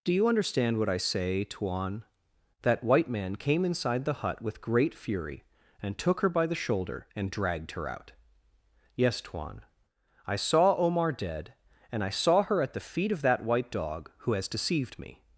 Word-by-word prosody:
Do 175 Hz, -, +2 dB
you 205 Hz, +5 st, +5 dB
understand 135 Hz, -, +2 dB
what 110 Hz, -2 st, +1 dB
I 90 Hz, -, +1 dB
say, 95 Hz, +1 st, 0 dB
Tuan? 100 Hz, +1 st, -5 dB, 0.6 s
That -, -, +3 dB
white -, -, +5 dB
man 100 Hz, -5 st, -4 dB
came 145 Hz, -, +1 dB
inside 150 Hz, -9 st, 0 dB
the 150 Hz, +1 st, -3 dB
hut -, -, -3 dB
with 110 Hz, -1 st, -6 dB
great 120 Hz, +7 st, +2 dB
fury, 80 Hz, -, -6 dB, 0.4 s
and 100 Hz, -1 st, -5 dB
took 180 Hz, +8 st, +1 dB
her 195 Hz, -, +5 dB
by 165 Hz, -2 st, +2 dB
the 170 Hz, -, -2 dB
shoulder, 95 Hz, -, -3 dB
and 100 Hz, -2 st, -3 dB
dragged 90 Hz, -6 st, -3 dB
her -, -, -5 dB
out. -, -, -10 dB, 0.8 s
Yes, 125 Hz, -3 st, +3 dB
Tuan. -, -, -10 dB, 0.6 s
I 100 Hz, -, -2 dB
saw 165 Hz, -, +5 dB
Omar 170 Hz, -1 st, +3 dB
dead, 85 Hz, -, -7 dB, 0.4 s
and 110 Hz, -, -3 dB
I 95 Hz, -1 st, -2 dB
saw 170 Hz, -, +5 dB
her 205 Hz, -2 st, +1 dB
at 130 Hz, -, -2 dB
the -, -, -4 dB
feet 190 Hz, +6 st, -2 dB
of 180 Hz, -8 st, -2 dB
that 125 Hz, -3 st, +4 dB
white 120 Hz, +2 st, 0 dB
dog 80 Hz, 0 st, -5 dB
who 120 Hz, -, -1 dB
has 95 Hz, -3 st, -1 dB
deceived 130 Hz, -, -1 dB
me. -, -, -15 dB
120 Hz, 185 wpm, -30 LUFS, -, 0.8 s, you